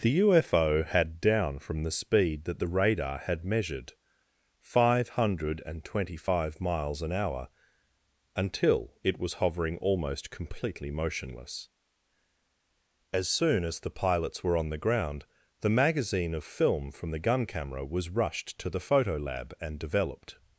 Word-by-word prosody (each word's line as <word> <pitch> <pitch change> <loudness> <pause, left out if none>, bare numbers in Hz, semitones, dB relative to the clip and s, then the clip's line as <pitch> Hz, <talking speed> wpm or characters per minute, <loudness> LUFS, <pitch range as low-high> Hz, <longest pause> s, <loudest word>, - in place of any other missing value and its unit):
The 130 +11 +4
U 205 - +8
F 165 -2 +6
O 80 -1 +4
had 80 +1 +1
down 100 -11 +3
from 80 +2 -5
the 80 - -2
speed 80 -2 +3
that 85 - -4
the 85 - -2
radar 95 -8 +2
had 85 -1 -3
measured, 90 - -2 0.6
five 120 0 +4
hundred 80 -9 0 0.2
twenty 95 -2 -3
five 80 -2 0
miles 75 -4 -2
an 80 +1 -3
hour, 80 -10 -3 0.8
until 95 0 +1
it - - +1
was - - -2
hovering 85 -1 0
almost 85 -8 -1
completely 70 - -7
motionless. 70 -5 -5 1.4
As 95 0 +1
soon 150 - +4
as 85 - -3
the - - -5
pilots 90 -3 0
were 85 -2 +2
on 80 -2 0
the 75 - -4
ground, 75 -9 -1 0.3
the 105 +1 +2
magazine 120 - +2
of 80 - -5
film 70 -1 +1
from 85 - -8
the 80 -1 -4
gun 120 +7 +2
camera 70 -7 -6
was 85 +5 -3
rushed 110 +6 -2
to - - -4
the - - -3
photo 135 - +3
lab 65 -4 -6
and 75 -2 -7
developed. 75 0 -3
85 Hz, 155 wpm, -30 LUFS, 75-100 Hz, 1.4 s, U